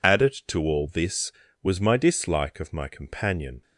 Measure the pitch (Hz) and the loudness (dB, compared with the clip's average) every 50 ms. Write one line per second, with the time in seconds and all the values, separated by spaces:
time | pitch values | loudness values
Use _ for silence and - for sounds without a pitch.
0 | - 92 98 101 131 139 - - _ - - 87 78 78 76 73 73 76 - 82 | 6 6 6 6 4 0 0 -4 _ -4 -4 -2 0 0 0 0 -2 -2 -2 -2
1 | 85 98 - - - - _ _ _ _ _ _ - 95 95 90 104 107 120 127 | -2 -2 -2 -6 -8 -8 _ _ _ _ _ _ -2 -2 0 2 2 2 4 4
2 | 160 170 170 - - - 82 73 71 71 _ - 80 - - 78 69 69 - - | 4 2 2 2 -4 -2 0 0 -2 -4 _ -10 -10 -8 -8 -8 -8 -8 -10 -14
3 | - - - - - 101 92 82 73 65 62 62 _ _ _ | -14 -14 -8 -4 -4 -2 -2 -4 -6 -10 -12 -16 _ _ _